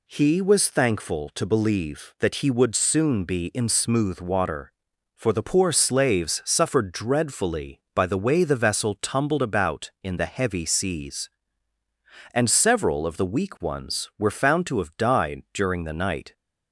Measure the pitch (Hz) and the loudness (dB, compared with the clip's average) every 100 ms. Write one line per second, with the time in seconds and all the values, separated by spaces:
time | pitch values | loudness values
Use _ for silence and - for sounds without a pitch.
0 | _ - 147 175 190 202 - - 123 104 | _ 0 2 2 4 4 4 2 2 0
1 | - 82 73 - 98 110 110 101 78 69 | -4 -6 -6 -6 0 2 2 0 -2 -8
2 | - _ 104 - 143 120 123 - - 151 | -16 _ -2 0 -2 4 2 2 0 2
3 | 156 113 87 92 85 123 117 - - 117 | 2 0 0 -4 -4 -4 -2 0 2 0
4 | 101 87 87 95 90 76 67 _ _ _ | 0 -4 -2 0 0 -4 -10 _ _ _
5 | _ _ 113 107 - 185 185 - - 127 | _ _ 0 0 0 2 2 2 2 2
6 | 135 92 80 - - - 165 139 95 - | 2 2 0 -4 -2 0 2 2 0 -6
7 | 107 143 160 - 92 80 69 - _ - | -2 -2 -2 -4 -4 -4 -8 -14 _ -2
8 | 90 98 110 165 165 131 110 101 110 101 | 0 0 2 2 2 2 2 0 -2 -4
9 | - 131 143 147 123 104 90 71 - _ | -4 -2 0 0 0 0 0 -2 -12 _
10 | 95 87 85 - 127 92 78 - 98 85 | -8 -4 -4 -2 -2 -2 -2 -2 -2 -6
11 | 69 - - _ _ _ _ _ _ _ | -8 -10 -12 _ _ _ _ _ _ _
12 | _ - - 120 120 - 214 240 101 73 | _ -20 -4 0 2 4 4 4 2 0
13 | 80 80 92 123 190 - 85 69 67 - | -4 -2 -2 -2 -4 -6 -6 -6 -6 -6
14 | - - 104 - 135 165 175 120 87 - | -8 -2 -2 2 2 2 0 -2 -4 -2
15 | 113 127 80 69 - - 95 87 80 78 | 0 2 0 -6 -12 -4 -2 -2 -4 -4
16 | 95 73 - _ _ _ _ | -4 -4 -8 _ _ _ _